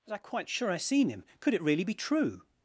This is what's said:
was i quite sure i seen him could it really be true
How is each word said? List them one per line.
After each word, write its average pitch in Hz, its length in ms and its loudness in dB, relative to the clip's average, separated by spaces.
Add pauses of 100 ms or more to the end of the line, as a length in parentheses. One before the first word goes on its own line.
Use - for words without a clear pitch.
was 220 80 -10
i 208 40 -8
quite - 320 -8
sure 226 220 -4
i 170 80 -2
seen 269 300 2
him 104 160 -8 (160)
could 269 140 2
it - 80 0
really 151 220 2
be 208 100 -2
true 208 480 0 (220)